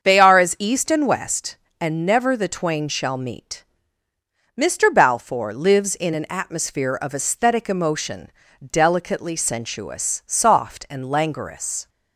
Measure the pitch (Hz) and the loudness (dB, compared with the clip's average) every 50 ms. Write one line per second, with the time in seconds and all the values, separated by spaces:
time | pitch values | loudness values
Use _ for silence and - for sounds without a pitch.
0 | _ 190 190 196 196 190 190 185 180 175 - _ 202 208 254 269 - - 320 311 | _ 4 6 8 8 8 8 6 4 2 -2 _ -2 -2 -2 -2 0 0 0 0
1 | 294 233 143 117 - - - - - - - _ _ _ _ _ 175 160 160 165 | 2 0 0 -2 -2 -8 -8 -8 -8 -12 -16 _ _ _ _ _ -4 -4 -2 -2
2 | 165 185 214 254 247 262 262 220 202 175 - - - 170 160 151 151 147 - - | 0 2 2 2 2 0 -2 -2 -2 -6 -4 -4 -4 -4 -2 -2 -4 -6 -6 -4
3 | - 131 135 131 131 123 110 - _ _ - - _ _ _ _ _ _ _ _ | -4 -4 -4 -4 -6 -8 -10 -12 _ _ -18 -18 _ _ _ _ _ _ _ _
4 | _ _ _ _ _ _ _ _ _ _ _ 220 285 359 - - 440 427 302 202 | _ _ _ _ _ _ _ _ _ _ _ -2 -2 -2 2 2 2 4 6 6
5 | 151 131 123 117 - - 135 120 110 107 101 123 156 190 202 202 202 196 - - | 6 6 4 0 -4 -8 -6 -6 -6 -6 -6 -2 4 4 4 4 4 -2 -6 -4
6 | 170 170 160 151 156 - 175 190 180 _ 165 165 - - _ 147 135 131 135 - | -4 -4 -4 -4 -6 -6 -8 -10 -8 _ -6 -8 -8 -6 _ -4 -4 -4 -4 -4
7 | 151 139 143 139 - - - _ 240 233 233 233 226 - 196 180 170 156 156 151 | -6 -8 -6 -6 -6 -6 -4 _ 0 2 2 0 _ -4 -4 -2 0 -2 -2 -4
8 | - - 107 92 78 - _ _ _ _ _ _ 139 127 - 160 156 170 175 180 | -6 -10 -10 -12 -16 -20 _ _ _ _ _ _ -16 -4 2 4 4 4 4 0
9 | 175 - 208 - - 170 165 156 - - 120 117 117 - - - 101 71 64 - | -2 -4 -8 -6 -6 -8 -6 -6 -4 -4 -4 -6 -8 -10 -10 -10 -10 -12 -10 -8
10 | - - - - _ - - - - 226 196 131 123 - - - - _ 143 131 | -6 -6 -6 -8 _ -6 -4 2 4 4 4 4 2 -4 -16 -20 -18 _ -12 -12
11 | 131 127 139 151 160 160 143 139 107 82 - - - - - - - _ _ _ | -6 -2 0 0 0 -2 -4 -8 -10 -12 -12 -12 -10 -10 -10 -10 -12 _ _ _
12 | _ _ _ | _ _ _